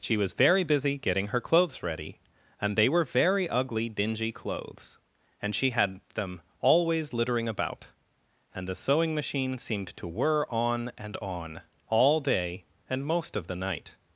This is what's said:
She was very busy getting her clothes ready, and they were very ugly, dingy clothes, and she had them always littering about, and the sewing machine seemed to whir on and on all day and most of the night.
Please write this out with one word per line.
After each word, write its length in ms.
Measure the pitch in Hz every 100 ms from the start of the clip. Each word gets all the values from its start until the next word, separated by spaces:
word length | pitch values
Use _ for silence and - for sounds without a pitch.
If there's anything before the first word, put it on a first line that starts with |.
She 160 | - 110
was 160 | 98
very 300 | - 139 190
busy 340 | 156 147 139 143
getting 300 | - 92 104
her 120 | 120
clothes 420 | - 165 180 -
ready, 380 | 87 80 80 - _ _ _ _
and 160 | 101
they 140 | 104 113
were 160 | 170
very 420 | 147 127 165 196 185
ugly, 400 | 120 131 113 117
dingy 440 | 104 110 110 113
clothes, 680 | - 104 87 - - - - _ _ _ _
and 140 | 101
she 140 | - 131
had 320 | 117 101 95 _
them 260 | - 98 90 _ _
always 540 | 127 165 165 165 151
littering 340 | 117 117 120 113
about, 400 | 107 80 - - _ _ _ _ _ _
and 140 | 92 92
the 80 |
sewing 400 | 90 - 147 165
machine 420 | 156 131 139 131 131
seemed 380 | - 104 95 -
to 100 | 90
whir 380 | 87 147 151 143
on 420 | 113 120 120 120 -
and 180 | 107 101
on 440 | 101 90 82 80 - _ _
all 320 | 113 131 156
day 460 | 143 104 90 90 _ _ _
and 160 | 131
most 300 | 143 170 -
of 120 | 101 85
the 80 |
night. 400 | 90 95 80 - - _